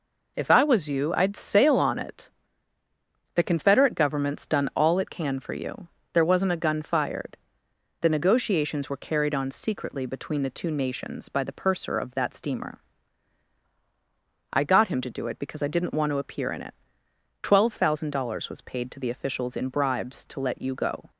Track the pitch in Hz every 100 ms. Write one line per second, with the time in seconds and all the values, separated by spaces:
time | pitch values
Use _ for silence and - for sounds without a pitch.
0 | _ _ _ - 135 185 302 226 151 139
1 | 147 165 196 202 - 196 294 233 139 117
2 | - - - _ _ _ _ _ _ _
3 | _ _ _ - - 165 202 214 277 -
4 | 147 147 143 147 - 147 139 - 156 180
5 | - - 147 135 - 73 76 - 175 _
6 | _ 170 160 180 190 175 160 156 156 160
7 | 143 - - - _ _ _ _ _ _
8 | 165 151 170 247 - 175 151 147 139 143
9 | - 156 147 143 135 - - 202 - 135
10 | 131 135 - 147 135 - 170 151 131 -
11 | - - - 139 135 - 190 185 - 98
12 | 123 131 127 - 147 127 - - _ _
13 | _ _ _ _ _ _ _ _ _ _
14 | _ _ _ _ _ - 147 190 220 135
15 | 123 - 113 - - - 143 170 175 156
16 | 151 143 - - 127 78 - _ _ _
17 | _ _ _ _ - 202 226 - 165 151
18 | 156 139 123 92 - - - 123 123 -
19 | 127 - 139 - 123 120 131 143 139 123
20 | 123 - - - 131 - 131 135 117 -
21 | -